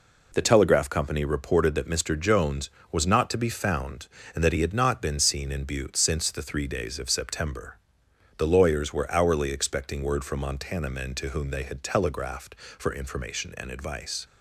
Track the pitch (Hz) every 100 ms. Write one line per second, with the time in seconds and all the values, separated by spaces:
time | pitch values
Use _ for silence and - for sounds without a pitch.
0 | _ _ _ - - 113 90 76 76 -
1 | 73 76 71 73 - 87 80 76 - 82
2 | - 78 90 107 76 69 - _ - 82
3 | 82 113 - 113 120 - 104 76 67 65
4 | - - - - 82 78 85 107 127 113
5 | 80 73 - 71 69 69 69 71 69 -
6 | - 80 - - - 76 69 65 57 65
7 | 64 - 64 - 78 64 - - _ _
8 | _ _ _ - 78 90 87 76 73 73
9 | 69 85 87 78 71 69 - 69 - 73
10 | 69 71 - 69 69 67 - 92 69 65
11 | 65 67 69 73 69 69 67 67 - 110
12 | 85 69 65 62 - - - - - 69
13 | 65 65 58 - - - 64 64 73 65
14 | - - - _